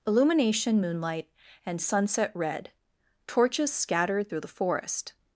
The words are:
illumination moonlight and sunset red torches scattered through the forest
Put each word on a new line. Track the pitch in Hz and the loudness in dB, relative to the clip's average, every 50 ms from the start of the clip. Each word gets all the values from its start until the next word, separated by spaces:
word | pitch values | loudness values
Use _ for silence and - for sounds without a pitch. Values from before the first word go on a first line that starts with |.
| _ | _
illumination | 220 208 233 269 311 339 320 247 220 214 - - 247 220 208 | 2 4 4 4 6 4 4 4 2 2 0 0 2 2 2
moonlight | 185 170 170 170 165 165 160 160 - _ _ _ _ - - _ _ | 2 0 -4 -4 -4 -4 -6 -6 -8 _ _ _ _ -20 -20 _ _
and | 190 175 170 | -8 -2 0
sunset | - - 220 202 202 208 - 240 214 - - | 0 2 2 2 2 2 0 0 0 -2 -2
red | 175 165 156 147 - 185 - _ _ _ _ _ _ _ _ _ _ _ | -4 -4 -4 -4 -8 -10 -14 _ _ _ _ _ _ _ _ _ _ _
torches | - - 254 240 254 - - 302 269 | -2 2 2 2 2 2 -2 -2 0
scattered | - - - - 185 170 175 180 196 202 208 | 0 -2 -2 -2 0 0 0 0 -2 -4 -4
through | 208 156 156 | -4 -6 -8
the | 151 | -8
forest | - - - 196 180 160 - - - - - - - _ _ _ _ _ | -10 -6 -4 -2 0 0 -2 -4 -6 -8 -8 -8 -12 _ _ _ _ _